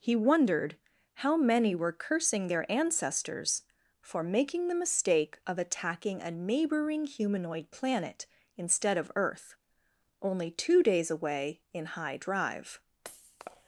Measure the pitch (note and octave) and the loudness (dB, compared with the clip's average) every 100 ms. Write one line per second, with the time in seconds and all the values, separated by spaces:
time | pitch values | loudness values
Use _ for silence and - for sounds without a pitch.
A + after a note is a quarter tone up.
0 | - A#3 A3 E4 A#3+ D#3 D3 - _ _ | 2 4 6 6 6 4 -2 -8 _ _
1 | _ - C#4 E4 B3 A#3 A3+ F3 E3+ E3 | _ -4 0 4 4 4 4 2 -2 -4
2 | - D#4+ - G#3 F3+ E3+ - A3+ E4 - | -2 0 2 0 0 -2 0 0 0 0
3 | C#3+ - - C3+ - - _ _ _ _ | -2 -4 -4 -4 -2 -4 _ _ _ _
4 | - F3 E3 G#3 C#4+ E4+ F4 F4 F4 - | -8 -4 0 0 0 -2 -2 -2 0 0
5 | - D#3+ D3+ - - F3+ F3 - F3+ E3+ | 4 2 2 -6 -6 -4 -4 -4 -4 -4
6 | G#3 F#3+ E3+ E3+ F3+ C4 D#4+ D4+ D4+ D#4 | -6 -6 -8 -6 -2 0 0 0 -2 -2
7 | D4 - G#3 G3+ F3 E3 E3+ - C4 A#3+ | -4 -2 -2 0 -2 -6 -10 -6 -2 -2
8 | D#3 - - _ _ - F3 - G#3 F#3 | -2 -10 -18 _ _ -10 -2 0 2 0
9 | - G3+ G3 - - - _ _ _ _ | 0 -2 -2 -4 -18 -20 _ _ _ _
10 | _ _ G3 F#3 E3 - - F4+ A#3+ F3+ | _ _ -4 -2 -4 -4 4 6 6 4
11 | E3 D#3+ D#3+ C#3+ C#3+ D#3+ _ F3+ D#3+ - | 2 -2 -2 -2 -4 -8 _ -10 -8 -6
12 | D3+ C3+ - G3 D3 - - - _ _ | -8 -6 -4 -2 -2 -4 -12 -18 _ _
13 | - - - _ - - | -20 -20 -20 _ -20 -18